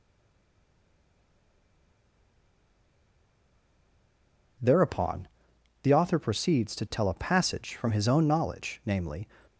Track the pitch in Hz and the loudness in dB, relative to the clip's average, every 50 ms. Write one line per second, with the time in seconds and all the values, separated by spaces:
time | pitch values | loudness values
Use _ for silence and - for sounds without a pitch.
0 | _ _ _ _ _ _ _ _ _ _ _ _ _ _ _ _ _ _ _ _ | _ _ _ _ _ _ _ _ _ _ _ _ _ _ _ _ _ _ _ _
1 | _ _ _ _ _ _ _ _ _ _ _ _ _ _ _ _ _ _ _ _ | _ _ _ _ _ _ _ _ _ _ _ _ _ _ _ _ _ _ _ _
2 | _ _ _ _ _ _ _ _ _ _ _ _ _ _ _ _ _ _ _ _ | _ _ _ _ _ _ _ _ _ _ _ _ _ _ _ _ _ _ _ _
3 | _ _ _ _ _ _ _ _ _ _ _ _ _ _ _ _ _ _ _ _ | _ _ _ _ _ _ _ _ _ _ _ _ _ _ _ _ _ _ _ _
4 | _ _ _ _ _ _ _ _ _ _ _ - 120 120 139 180 175 - - - | _ _ _ _ _ _ _ _ _ _ _ -2 2 4 4 4 4 2 0 -4
5 | 92 82 78 90 92 - _ _ _ _ _ _ _ _ _ _ - 135 139 151 | -2 -2 -4 -8 -10 -14 _ _ _ _ _ _ _ _ _ _ 2 4 4 4
6 | 175 175 180 151 - 120 107 - - - 120 120 107 - - - 110 - - - | 4 2 0 -2 0 -2 -4 -2 0 2 2 2 0 -2 -4 -8 -8 -6 -2 -2
7 | 107 95 87 - - - 180 185 - - - - - - - - - 120 107 104 | -2 -2 -2 -4 -4 0 0 0 0 0 -4 -8 -10 -12 -10 -4 -4 -2 0 0
8 | 101 120 131 156 160 147 151 165 143 90 - - - - - - _ 104 101 95 | 2 2 2 4 4 2 2 0 -2 -4 -6 -8 -12 -14 -14 -8 _ -4 -2 -2
9 | 87 78 73 92 107 _ - - - _ _ | -2 -4 -8 -8 -10 _ -18 -20 -20 _ _